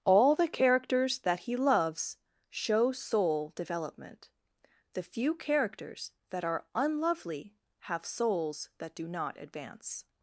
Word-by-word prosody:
All 210 +9 +8
the 340 +1 +3
characters 255 -1 +3
that 180 -6 0
he 245 0 -3
loves 245 - +2 0.3
show 230 +3 +2
soul 175 - 0
development; 170 -3 -7 0.6
the 185 - -4
few 235 - -1
characters 295 -2 -2 0.2
that 180 -2 -4
are 165 0 -2
unlovely 270 - -1 0.3
have 170 -3 -4
souls 170 -10 -1
that 165 0 -9
do 165 - -7
not 170 -1 -4
advance. - - -9
210 Hz, 125 wpm, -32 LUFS, 170-260 Hz, 0.6 s, All